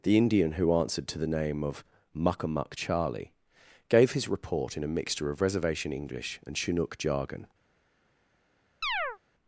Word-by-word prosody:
The 100 +4 +6
Indian, 105 -8 +5
who 85 -1 +3
answered 85 -1 +1
to - - -5
the 80 - -1
name 75 -2 -1
of 70 -2 -5 0.3
Muckamuck 75 -2 -1
Charlie, 85 -1 -2 0.6
gave 120 +2 +8
his - - -1
report - - -3
in 75 - -3
a - - -3
mixture 75 -2 -1
of 75 - -5
reservation 95 -5 +1
English 65 -3 -6
and - - -9
Chinook 85 -2 -1
jargon. 70 -3 -3
80 Hz, 140 wpm, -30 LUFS, 75-90 Hz, 0.6 s, gave